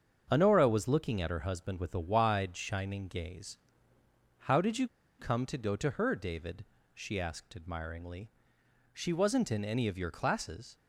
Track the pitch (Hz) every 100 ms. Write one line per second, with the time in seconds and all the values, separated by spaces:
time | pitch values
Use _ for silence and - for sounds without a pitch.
0 | _ _ - 127 202 202 131 110 123 151
1 | - 104 80 82 92 92 - 90 90 95
2 | 82 113 113 104 95 90 - 98 98 101
3 | 95 92 82 90 - - _ _ _ _
4 | _ _ _ _ - 139 196 226 254 _
5 | _ _ - 120 127 143 107 101 147 -
6 | 240 240 92 82 82 87 - _ _ -
7 | - 98 85 78 _ - 82 82 80 82
8 | 87 87 110 _ _ _ _ _ _ -
9 | - 170 202 262 220 107 104 117 113 92
10 | 85 - 135 220 - 80 - -